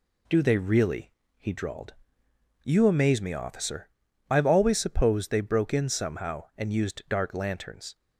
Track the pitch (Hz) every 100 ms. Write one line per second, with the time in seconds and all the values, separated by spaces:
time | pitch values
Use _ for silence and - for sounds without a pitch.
0 | _ _ _ 165 135 107 92 110 104 64
1 | - _ _ _ - 90 82 - - -
2 | _ _ _ _ _ _ 127 175 226 160
3 | 139 127 95 76 62 - - - - _
4 | _ _ _ 139 143 175 214 220 - -
5 | 120 104 98 107 104 110 107 143 139 -
6 | 90 80 87 78 - - 107 107 101 -
7 | - 101 95 90 98 92 - 53 - -
8 | _